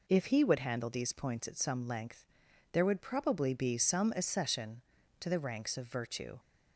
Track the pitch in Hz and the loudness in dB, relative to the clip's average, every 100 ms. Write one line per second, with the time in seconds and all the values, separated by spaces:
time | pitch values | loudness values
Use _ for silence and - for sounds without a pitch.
0 | _ 185 - 277 269 139 127 120 120 123 | _ 2 6 4 6 4 2 -2 -2 -2
1 | 120 - 135 117 - - - 127 120 117 | -4 -4 -4 -4 -6 -4 -2 -2 -2 -4
2 | 117 - _ _ _ - _ 170 185 202 | -6 -14 _ _ _ -20 _ 2 2 2
3 | - 262 302 185 131 127 127 117 - 180 | -2 -2 0 2 0 2 0 2 0 2
4 | 220 180 180 202 147 - 110 117 _ _ | 2 0 -2 -2 -2 -2 -6 -12 _ _
5 | _ _ 170 175 139 110 110 - 120 127 | _ _ -2 0 0 -4 -4 -6 -4 -6
6 | 117 - 60 120 _ _ _ | -4 -8 -8 -12 _ _ _